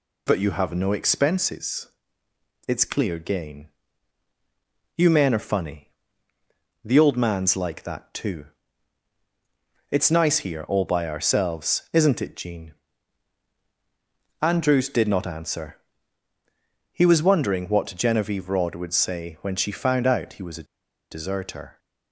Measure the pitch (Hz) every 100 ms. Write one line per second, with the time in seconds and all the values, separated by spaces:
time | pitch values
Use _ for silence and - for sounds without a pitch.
0 | _ _ - 98 101 87 90 87 95 104
1 | - - 143 185 - 80 - - - _
2 | _ _ _ _ _ _ - 123 - -
3 | 113 85 80 95 76 71 73 _ _ _
4 | _ _ _ _ _ _ _ _ _ -
5 | 170 156 139 110 - 101 80 73 _ _
6 | _ _ _ _ _ _ _ _ 107 135
7 | 156 123 117 98 92 95 87 82 - 80
8 | _ - 107 82 71 _ _ _ _ _
9 | _ _ _ _ _ _ _ _ _ 143
10 | - 165 160 - 95 78 - 98 92 87
11 | 82 76 - 110 92 82 - - _ 165
12 | 151 120 92 - 87 85 80 _ _ _
13 | _ _ _ _ _ _ _ _ _ _
14 | _ _ _ _ 160 175 151 139 127 120
15 | 107 98 92 80 82 - 76 - _ _
16 | _ _ _ _ _ _ _ _ _ -
17 | 175 165 170 190 110 92 90 104 - 92
18 | 120 113 104 101 92 95 87 87 87 -
19 | - 87 85 82 98 95 - - 131 127
20 | 127 110 80 - 90 82 78 _ _ _
21 | _ 82 82 98 92 76 71 _ _ _
22 | _